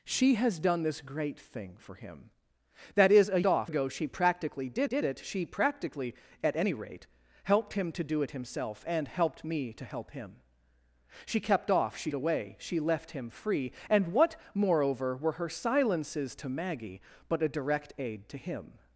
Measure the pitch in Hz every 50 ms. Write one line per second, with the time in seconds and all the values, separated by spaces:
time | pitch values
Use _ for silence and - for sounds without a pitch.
0 | _ - - - 254 269 254 196 240 247 185 156 156 185 175 170 160 156 143 -
1 | 135 131 139 156 151 147 143 - - _ - 120 98 92 90 104 - - 92 -
2 | 131 92 85 71 - 110 _ _ _ _ _ _ _ _ _ - - - - 208
3 | 196 185 202 208 196 208 190 180 180 196 170 123 107 - - 147 135 135 - -
4 | 165 139 - - 180 180 175 - 170 147 - 143 135 127 120 - 285 269 - 285
5 | 240 139 135 - - - - 190 175 - - - 220 294 285 - - 143 - 147
6 | 131 123 - - - - - _ - 151 139 151 190 208 147 107 104 - - -
7 | - _ _ _ _ _ _ - _ - 202 214 214 - - 208 185 170 151 -
8 | 165 135 156 151 147 131 - 135 123 - - 156 131 110 107 - - - 175 160
9 | 147 - - 180 170 160 - - - 156 165 151 135 117 110 - 135 110 - 123
10 | 110 - - 139 110 92 104 127 _ _ _ _ _ _ _ _ _ _ _ _
11 | _ _ - - - - - 220 - - 208 185 - - 196 170 120 107 - -
12 | - 156 143 135 131 165 165 131 107 101 101 - - - 180 160 147 165 165 151
13 | - - - 143 120 117 - - - 214 202 151 131 123 - - - - 214 208
14 | 190 170 175 240 320 330 - - - - _ 196 202 190 170 156 143 139 135 117
15 | 131 131 127 131 147 160 147 - 175 156 - - - 233 247 285 269 226 185 160
16 | 147 - - 156 143 123 - - - 135 131 147 180 185 165 120 113 95 92 95
17 | - - - - - _ 170 147 160 147 - 156 131 143 147 147 - - - -
18 | 135 120 110 98 101 - - 135 - 180 156 110 80 - - - _ _ _